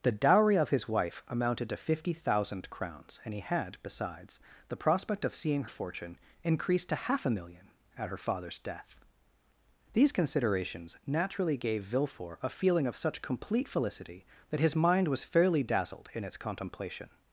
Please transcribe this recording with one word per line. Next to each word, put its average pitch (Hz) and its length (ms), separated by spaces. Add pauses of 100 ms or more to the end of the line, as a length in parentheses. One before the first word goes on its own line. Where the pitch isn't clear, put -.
The 127 80
dowry 190 440
of 160 140
his 131 200
wife 98 380
amounted 120 420
to 107 80
fifty 160 340
thousand 104 600
crowns, 78 520
and 107 120
he 104 40
had, 107 440
besides, 92 560 (300)
the 113 80
prospect 185 460
of - 120
seeing 143 300
fortune 90 540 (240)
increased 175 480
to 151 60
half - 280
a 135 60
million 90 400 (260)
at 104 140
her 95 80
father's 90 400
death. - 420 (920)
These 269 180
considerations 98 960
naturally 160 500
gave 110 320
Villefort 110 540
a 127 80
feeling 175 360
of 120 100
such - 260
complete 208 440
felicity 98 600 (240)
that 131 100
his 156 160
mind 175 320
was 135 160
fairly 170 380
dazzled 104 500
in 113 100
its 95 140
contemplation. 95 720 (240)